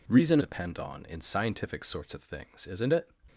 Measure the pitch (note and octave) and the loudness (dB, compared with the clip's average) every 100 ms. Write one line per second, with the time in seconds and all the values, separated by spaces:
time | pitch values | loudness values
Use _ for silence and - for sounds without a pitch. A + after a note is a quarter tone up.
0 | - A#2+ D#3+ D#3 C3 - F2 D2+ D2+ C#2+ | 6 6 8 4 4 -6 -6 -6 -8 -10
1 | - E2 - G2 A2+ G2+ - E2 - E2 | -12 -4 0 2 0 -2 -6 -6 -4 -6
2 | - - - D2 - - - F#2+ B2 E3 | -6 -10 -10 -12 -12 -12 -10 -4 0 0
3 | - _ - | -2 _ -20